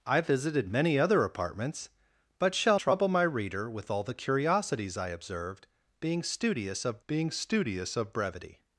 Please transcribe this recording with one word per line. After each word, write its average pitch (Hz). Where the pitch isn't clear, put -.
I 135
visited 143
many 143
other 165
apartments, 98
but 185
shall 208
trouble 196
my 180
reader 110
with 107
all 101
the 117
curiosities 135
I 92
observed, 87
being 165
studious 110
of 117
being 156
studious 110
of 110
brevity. 92